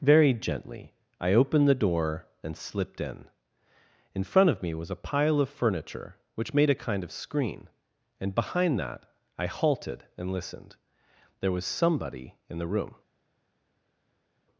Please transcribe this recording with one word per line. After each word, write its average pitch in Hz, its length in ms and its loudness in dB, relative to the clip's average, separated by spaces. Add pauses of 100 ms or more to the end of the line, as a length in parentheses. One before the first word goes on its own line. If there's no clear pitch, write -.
Very 147 320 6
gently - 600 -6 (260)
I 92 140 2
opened 139 340 6
the 139 80 6
door 85 520 0 (140)
and 80 160 -6
slipped - 420 -6
in. 58 300 -8 (880)
In 98 80 -2
front 185 260 4
of 107 140 -2
me 85 100 -2
was 82 160 -6
a - 160 -8
pile 147 340 0
of 139 80 2
furniture - 720 -4 (160)
which - 220 -4
made 147 160 4
a - 140 -2
kind 101 180 -2
of 87 80 -10
screen, 101 580 -6 (500)
and 98 140 -4
behind 139 460 0
that 60 260 -8 (320)
I 87 80 -2
halted 90 600 -2 (120)
and 92 140 -6
listened. - 440 -8 (640)
There 95 120 0
was 90 140 -2
somebody 76 720 -4 (120)
in 85 80 -6
the 85 100 -4
room. 87 280 -4 (1600)